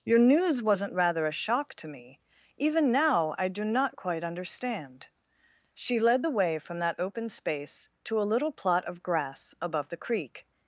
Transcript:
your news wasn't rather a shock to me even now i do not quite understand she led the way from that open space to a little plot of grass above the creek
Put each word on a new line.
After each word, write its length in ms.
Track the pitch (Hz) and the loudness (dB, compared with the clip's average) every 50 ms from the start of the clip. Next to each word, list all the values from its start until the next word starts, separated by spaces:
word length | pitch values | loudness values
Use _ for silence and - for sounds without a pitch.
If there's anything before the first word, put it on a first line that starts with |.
| _ | _
your 140 | 220 233 | 4 6
news 460 | 233 240 247 277 330 370 359 285 247 220 | 6 8 8 6 6 4 2 0 0 2
wasn't 320 | 214 202 185 202 - - | 2 2 2 0 -4 0
rather 320 | 180 180 175 165 165 156 | 0 0 2 2 2 0
a 40 | 156 | 0
shock 440 | 156 - - - 226 269 285 _ - | -2 -2 -2 0 0 -2 -2 _ -10
to 120 | - - | -12 -10
me 320 | 156 143 123 120 123 139 _ _ _ _ _ _ _ _ | -10 -10 -12 -16 -20 -20 _ _ _ _ _ _ _ _
even 340 | _ 277 311 302 320 302 254 | _ -2 2 2 4 4 4
now 440 | 233 269 311 311 240 175 160 156 - | 4 4 4 4 4 4 2 0 -2
i 120 | - 185 190 | -2 -4 -4
do 140 | 185 202 214 | -2 -2 -2
not 320 | 214 220 254 277 - - | 0 0 0 0 -2 -4
quite 280 | - - 185 170 165 165 | -6 -6 -4 -4 -2 -4
understand 840 | 170 170 180 185 - - - 240 247 233 175 147 131 127 135 - - _ _ _ _ _ _ _ _ _ _ _ _ _ | -4 -6 -6 -6 -6 -6 -6 -4 -4 -4 -6 -8 -10 -14 -18 -20 -20 _ _ _ _ _ _ _ _ _ _ _ _ _
she 240 | - - - 247 226 | -6 -2 0 0 4
led 240 | 220 226 247 262 | 4 4 4 4
the 100 | 254 330 | 2 0
way 280 | 269 214 185 170 160 156 | 2 2 2 2 0 -4
from 200 | - - 170 170 | -6 -8 -4 -2
that 220 | 170 170 - - | -2 -2 -2 -2
open 280 | 180 196 _ 233 226 226 | -4 -4 _ -6 -6 -6
space 600 | - - _ 175 156 143 143 147 - - - _ _ _ _ | -8 -6 _ -4 -4 -4 -4 -8 -8 -8 -10 _ _ _ _
to 160 | - 220 220 | -4 -2 0
a 20 | |
little 300 | 208 208 214 247 294 311 | 0 2 0 0 0 -2
plot 320 | - - - 190 175 180 - | -4 -2 0 2 2 2 0
of 180 | - 180 175 | -4 -12 -8
grass 520 | - 185 170 160 143 135 139 - - - - _ | -4 0 0 0 0 -2 -6 -8 -8 -8 -8 _
above 280 | - 170 - 151 143 _ | -6 -2 -2 -4 -4 _
the 80 | - | -10
creek 500 | - - - 240 202 147 120 _ - _ _ _ _ _ | -10 -4 -4 -2 -2 -4 -8 _ -20 _ _ _ _ _